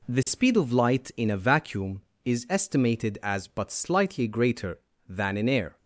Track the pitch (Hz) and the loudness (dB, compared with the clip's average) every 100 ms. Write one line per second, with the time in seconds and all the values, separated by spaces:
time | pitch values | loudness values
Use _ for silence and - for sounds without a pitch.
0 | - 123 131 - 254 226 131 123 120 131 | -2 -2 -2 2 2 4 2 4 4 2
1 | - - 110 101 104 151 - 101 95 98 | -2 -2 -2 0 2 2 0 -6 -6 -8
2 | _ _ 127 120 - 196 - 143 123 117 | _ _ -2 -2 -2 -4 0 2 2 2
3 | 113 101 101 101 95 - 98 - - 180 | -2 -4 -4 -4 -6 -8 -6 -8 -2 0
4 | 196 - 117 110 123 120 95 80 _ _ | 0 -2 -4 2 0 0 -6 -8 _ _
5 | - 95 98 101 113 135 80 _ | -12 -4 -2 0 0 0 -2 _